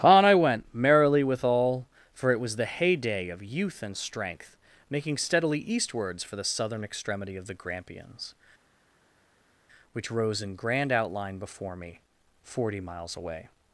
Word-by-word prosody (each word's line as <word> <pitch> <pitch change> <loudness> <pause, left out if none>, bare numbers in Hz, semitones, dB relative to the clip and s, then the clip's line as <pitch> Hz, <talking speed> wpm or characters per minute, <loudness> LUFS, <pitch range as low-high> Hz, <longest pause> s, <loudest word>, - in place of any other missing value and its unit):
On 195 +1 +11
I 200 - +10
went, 155 - +5
merrily 145 +3 +6
withal, 125 -1 +1 0.2
for 130 -1 +1
it 120 - +2
was 115 -3 -4
the 115 0 -1
heyday 120 - 0
of 90 +3 -11
youth 155 - -5
and 100 -3 -9
strength, - - -7 0.3
making 145 +1 -3
steadily 160 0 +2
eastwards 120 - -3
for - - -12
the 100 - -7
southern 110 0 -2
extremity 100 -1 -7
of 95 - -12
the 95 - -9
Grampians, 90 0 -11 1.6
which - - -7
rose 110 -2 -1
in 95 -2 -9
grand 130 +7 0
outline 100 -5 -1
before 95 -2 -11
me, 85 -1 -15 0.4
forty 110 -6 -4
miles 85 -1 -10
away. 80 -2 -11
115 Hz, 150 wpm, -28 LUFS, 95-140 Hz, 1.6 s, On